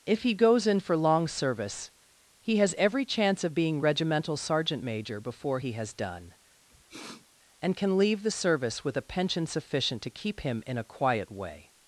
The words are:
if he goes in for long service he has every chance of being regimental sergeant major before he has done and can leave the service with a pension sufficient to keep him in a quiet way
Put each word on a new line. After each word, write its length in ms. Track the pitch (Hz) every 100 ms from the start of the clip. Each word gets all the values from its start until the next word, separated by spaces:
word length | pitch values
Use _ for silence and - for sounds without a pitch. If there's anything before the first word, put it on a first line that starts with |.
| -
if 160 | 220
he 100 | 247
goes 320 | 196 226 240
in 140 | 208 202
for 180 | - 165
long 300 | 160 160 165
service 640 | - 139 113 101 - - _ _ _ _ _
he 160 | - 214
has 160 | 202
every 300 | - 202 254
chance 380 | 262 - 196 190
of 100 | 175
being 260 | 151 165 151
regimental 560 | 151 147 160 151 -
sergeant 460 | 147 - 160 160 143
major 400 | 123 110 110 107
before 380 | 113 - 143 131
he 160 | 123
has 180 | 113 107
done 440 | - 101 90 87 - _ _ _ - _ - - - _ _ _ _
and 160 | 175 180
can 200 | 196 190
leave 240 | 208 214
the 100 | 214
service 520 | - 185 156 123 -
with 140 | 147 127
a 40 |
pension 440 | - 185 180 180 165
sufficient 560 | 160 - 143 - 117
to 80 | 131
keep 320 | - 208 -
him 200 | 143 113 120
in 120 | 123
a 60 |
quiet 480 | 110 - 131 113 90
way 400 | 98 92 76 - _